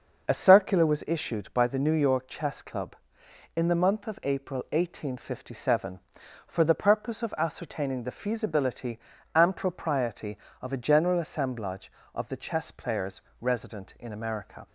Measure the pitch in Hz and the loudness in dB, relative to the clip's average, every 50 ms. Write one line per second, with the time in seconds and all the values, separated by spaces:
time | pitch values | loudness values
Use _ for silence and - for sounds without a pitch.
0 | _ _ _ _ _ - 131 - - 185 190 208 202 - 196 175 165 151 151 147 | _ _ _ _ _ -2 -2 4 8 10 10 10 8 4 2 2 4 2 2 -2
1 | - - 170 156 - - 120 107 101 - _ 123 120 123 127 131 139 151 160 156 | 0 -2 -2 -2 -2 -4 -4 -6 -6 -2 _ 2 2 2 2 0 0 2 2 2
2 | 143 135 131 127 - - - - 151 143 - - - - - 104 95 - - _ | 2 2 2 0 -2 -6 -8 -6 -4 -4 -4 -6 -12 -6 -6 -6 -6 -6 -10 _
3 | _ _ _ _ - - - - - _ _ 165 165 170 175 170 175 190 208 214 | _ _ _ _ -20 -20 -20 -20 -20 _ _ 0 2 2 2 4 4 2 2 0
4 | - 226 202 - - 143 139 135 _ - 139 127 - _ - 165 180 175 - - | -6 -10 -10 -4 -2 -2 -2 -2 _ -6 -6 -6 -4 _ -2 -2 -2 -2 -4 -6
5 | - 139 127 127 - - 127 - - - 120 - - 135 120 110 - 95 92 92 | -4 -6 -6 -6 -6 -8 -8 -8 -8 -10 -8 -4 2 2 2 2 0 -6 -10 -10
6 | _ _ _ - - - - - - _ - - 160 151 160 - - 202 214 208 | _ _ _ -20 -20 -20 -20 -20 -20 _ 0 2 4 4 2 2 4 2 2 2
7 | - - 220 - 240 214 - - 160 156 - - 165 - - - 147 135 131 127 | 0 -6 -4 -4 -4 -6 -2 -2 -2 -2 -2 -8 -10 -8 -4 -4 -2 -2 -2 -4
8 | 113 123 - - - 202 226 214 233 175 156 151 135 127 - - - 123 113 - | -4 -6 -8 -6 -4 -4 -2 -2 -2 0 0 0 0 0 -2 -4 -6 -6 -8 -8
9 | _ - - - _ _ _ 160 170 180 185 - - 185 - - - 165 147 135 | _ -20 -20 -20 _ _ _ 4 4 4 2 -2 -4 -4 -4 -4 -4 -2 0 0
10 | 123 117 - - - 104 104 _ - - - _ - 123 135 127 123 - 147 151 | 0 -2 -4 -6 -8 -8 -8 _ -14 -20 -16 _ -6 -6 -6 -4 2 4 4 6
11 | 165 180 180 175 160 - - 160 139 131 123 113 104 95 95 98 - - _ - | 6 4 2 2 0 -2 -2 0 -2 -2 -2 -4 -4 -4 -6 -6 -10 -18 _ -20
12 | - - _ - 117 - 127 - - - 165 160 - - - - - 131 113 104 | -20 -10 _ -6 -4 -4 -6 -8 -6 -4 -4 -2 -4 -4 -10 -6 -4 -2 -2 -2
13 | 92 98 - - _ _ _ _ 117 123 123 113 - 110 110 104 92 - - - | -2 -4 -6 -10 _ _ _ _ -2 -2 -2 -2 -4 -8 -10 -10 -12 -12 -16 -12
14 | - 117 107 107 113 113 110 107 95 - - - - _ | -10 -10 -8 -6 -4 -4 -4 -6 -8 -10 -16 -18 -16 _